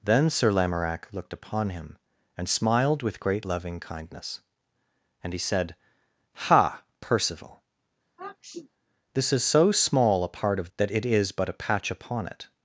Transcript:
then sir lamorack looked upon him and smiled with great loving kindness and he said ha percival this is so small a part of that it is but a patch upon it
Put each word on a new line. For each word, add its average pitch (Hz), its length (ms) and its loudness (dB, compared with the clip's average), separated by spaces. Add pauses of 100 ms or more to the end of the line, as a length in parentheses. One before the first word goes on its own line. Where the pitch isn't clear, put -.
then 123 260 4
sir 120 220 2
lamorack 85 600 0
looked 101 220 -10
upon 107 360 -4
him 80 280 -10 (400)
and 90 120 -6
smiled 131 540 2
with 110 160 -4
great 98 260 -2
loving 87 380 -4
kindness - 580 -12 (800)
and 90 120 -6
he 90 60 -6
said 90 360 -2 (720)
ha 120 380 4 (180)
percival - 600 -4 (1500)
this 131 200 0
is 127 120 0
so 165 260 6
small 113 520 4
a 87 60 -4
part 101 300 -2
of 87 180 -8
that 101 140 0
it 110 160 -2
is 104 240 2
but 92 180 -2
a - 100 -10
patch - 300 -2
upon 110 380 -6
it - 220 -14 (160)